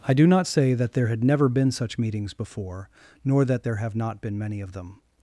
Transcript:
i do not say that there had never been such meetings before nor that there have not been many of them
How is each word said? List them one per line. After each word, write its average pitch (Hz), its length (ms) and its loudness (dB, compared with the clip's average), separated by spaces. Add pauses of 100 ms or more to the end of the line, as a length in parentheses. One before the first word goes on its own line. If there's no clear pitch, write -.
i 135 60 2
do 143 120 6
not 185 220 4
say 131 260 2
that 120 200 -2
there 123 140 0
had 113 160 -2
never 139 240 4
been 131 240 2
such 120 280 -6
meetings 107 340 -4
before 95 560 -10 (340)
nor 135 220 2
that 127 200 -2
there 117 140 -2
have 110 200 -4
not 113 240 -4
been 104 180 -6
many 104 220 -6
of 95 120 -12
them 95 280 -14 (220)